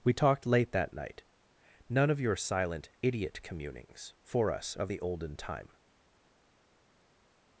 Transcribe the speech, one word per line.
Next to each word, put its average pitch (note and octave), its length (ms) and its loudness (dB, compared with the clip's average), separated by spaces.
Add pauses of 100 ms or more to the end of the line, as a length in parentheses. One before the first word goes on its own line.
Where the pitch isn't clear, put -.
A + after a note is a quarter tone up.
We B2 100 4
talked C#3 320 4
late A#2+ 260 4
that F2+ 220 0
night - 300 -10 (640)
none C3+ 220 4
of D3 120 0
your A2 160 2
silent F2 520 -2 (120)
idiot A#2+ 420 0
"communings" C#2+ 680 -10 (100)
for A2+ 260 0
us - 260 -6
of F#2+ 140 -4
the F#2+ 140 -6
olden E2 340 -4
time. - 360 -10 (1900)